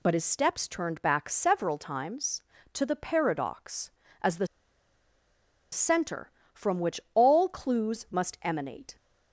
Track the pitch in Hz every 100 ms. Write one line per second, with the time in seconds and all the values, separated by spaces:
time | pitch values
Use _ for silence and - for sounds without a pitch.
0 | 180 165 - - 294 - - - 170 160
1 | 160 147 - - 349 403 185 147 - 135
2 | 147 262 - - _ - _ - 269 294
3 | - 330 269 - 117 - - - - _
4 | _ _ 190 170 185 _ _ _ _ _
5 | _ _ _ _ _ _ _ - - 330
6 | 311 - - _ _ - 208 180 170 -
7 | _ 220 247 311 370 - - 240 220 220
8 | - 180 180 - 180 156 139 117 269 -
9 | _ _ _